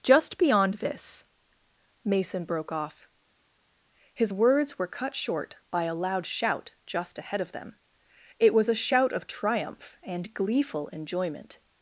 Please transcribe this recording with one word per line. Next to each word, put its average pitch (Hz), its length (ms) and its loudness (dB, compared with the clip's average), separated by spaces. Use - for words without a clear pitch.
"Just 277 360 4
beyond 202 360 4
this" - 500 -6
Mason 190 380 0
broke 160 280 -4
off. 156 360 -8
His 208 180 0
words 262 480 4
were 180 80 -2
cut - 280 -8
short - 420 -4
by 175 120 0
a 165 120 -2
loud 185 300 -2
shout - 480 -2
just - 320 -4
ahead - 220 -4
of 175 100 -4
them. - 280 -12
It 226 140 8
was 220 160 4
a 226 60 4
shout 254 360 2
of - 160 -6
triumph - 760 -4
and 180 300 -6
gleeful 202 560 0
enjoyment. 160 720 -6